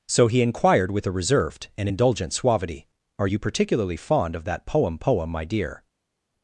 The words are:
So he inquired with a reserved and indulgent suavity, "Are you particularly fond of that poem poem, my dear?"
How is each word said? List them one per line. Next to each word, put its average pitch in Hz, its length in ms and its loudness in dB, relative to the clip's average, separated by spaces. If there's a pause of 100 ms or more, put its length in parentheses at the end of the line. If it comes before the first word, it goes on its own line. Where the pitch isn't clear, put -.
So 123 200 4
he 123 140 2
inquired 120 500 2
with 98 140 -2
a 101 60 -2
reserved 92 560 0 (100)
and 101 100 -2
indulgent 98 480 0
suavity, 90 540 -2 (320)
"Are 101 80 0
you 98 140 0
particularly 110 580 -2
fond 85 380 -2
of 82 100 -10
that - 220 -6
poem 98 320 0
poem, 85 320 0
my 80 120 -6
dear?" 87 400 -6 (600)